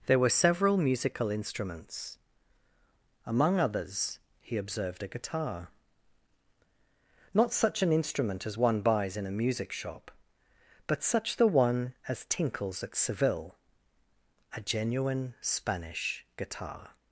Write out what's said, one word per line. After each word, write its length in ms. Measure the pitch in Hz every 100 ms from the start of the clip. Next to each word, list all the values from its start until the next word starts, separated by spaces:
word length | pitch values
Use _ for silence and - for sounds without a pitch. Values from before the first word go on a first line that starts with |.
| -
There 120 | 131
were 100 | 123
several 480 | - 170 175 196 196
musical 520 | 143 127 131 - 110
instruments; 880 | 107 104 - 98 82 - - - - _ _ _ _ _ _ _ _ _ _
among 340 | - 117 156 190
others, 600 | 131 104 85 101 - - _ _
he 180 | - 110
observed 460 | 101 - 95 90
a 40 | 98
guitar; 640 | 120 - 160 147 87 87 _ _ _ _ _ _ _ _ _ _ _ _ _ _ _ -
not 200 | 196 233
such 280 | - 214 -
an 100 | 180
instrument 540 | 160 156 - 117 95
as 120 | 110
one 260 | 104 120 110
buys 360 | 107 110 98 98
in 100 | 98
a 40 |
music 400 | 101 120 123 95
shop, 400 | - 90 71 - - _ _ _ _ _ - -
but 160 | 151
such 340 | - 226 - -
the 100 | 226
one 460 | 156 120 123 123 - -
as 180 | 127 -
tinkles 580 | - 151 - 98 90
at 120 | 95 -
Seville, 600 | - 101 135 87 80 _ _ _ _ _ _ _ _ _ _
a 80 | -
genuine 720 | 101 110 113 127 135 131 127 120
Spanish 840 | - - - 92 82 82 - - _ -
guitar. 560 | 98 - 80 71 - _ _